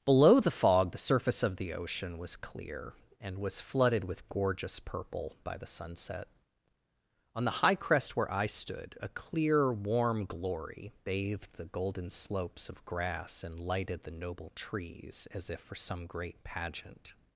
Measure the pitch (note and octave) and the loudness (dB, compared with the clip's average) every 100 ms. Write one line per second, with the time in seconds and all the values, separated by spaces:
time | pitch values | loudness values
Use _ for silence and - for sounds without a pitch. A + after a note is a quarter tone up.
0 | - C3 D#3 C4+ F3+ - G#2 F#2 F#2 - | 8 10 10 10 6 4 6 6 4 0
1 | - C3 - - G#2+ F#2+ F2 E2 F2 - | 2 2 4 2 0 0 -6 -4 -6 -4
2 | F2+ E2+ F2 - - - F2 C#2+ B1+ - | -6 -6 -4 -6 -6 -10 -8 -8 -10 -14
3 | - _ G2 F#2+ G2 - - C3+ B2+ A2+ | -20 _ -8 -4 -2 -4 -2 4 4 4
4 | F2 F2+ - G2+ G2 F#2 - - - F2+ | 0 -8 -6 0 0 0 -4 -4 -4 -8
5 | - F2+ D#2+ - - F2 - - E2+ E2+ | -6 -6 -8 -8 -8 -8 -6 -6 -6 -4
6 | - F2+ - _ _ _ _ _ _ _ | -4 -4 -10 _ _ _ _ _ _ _
7 | _ _ _ A#2 B2 - A#2+ G3 - D3 | _ _ _ -2 0 4 4 2 2 2
8 | - - A2 G2 G#2+ - - - - - | 2 -2 -2 0 0 0 -2 -6 -10 -10
9 | A2+ - - E3 D#3 D3+ C3+ A2 G2+ A#2+ | -10 -10 -6 0 4 4 4 2 0 2
10 | A#2 A2+ G2 F2 F#2 E2 D#2+ - G#2 - | 4 2 -2 -4 -2 -2 -6 -10 -14 -10
11 | - F#2+ G2 G#2 - - F2 F2+ F#2+ F#2 | -2 0 0 -4 -8 -12 -8 -2 -2 -2
12 | F2+ - - G2 F2 - - - - F2 | -4 -4 -2 -2 -2 -4 -6 -6 -6 -4
13 | F2+ E2+ E2+ - F2 E2 F2 F#2 F#2 - | -2 -4 -2 -4 -4 -6 -2 -2 -2 -6
14 | - E2 F2 F2 E2+ - - G#2+ E2+ - | -6 -8 -8 -8 -10 -10 -6 -6 -6 -12
15 | - - - G2+ - D#2+ - G2 - F2+ | -8 -6 -6 -4 -4 -4 -8 -2 -2 -2
16 | E2+ F2 F2 - - - E2+ - - - | -6 -6 -6 -8 -10 -6 -6 -8 -14 -16
17 | - - _ | -18 -18 _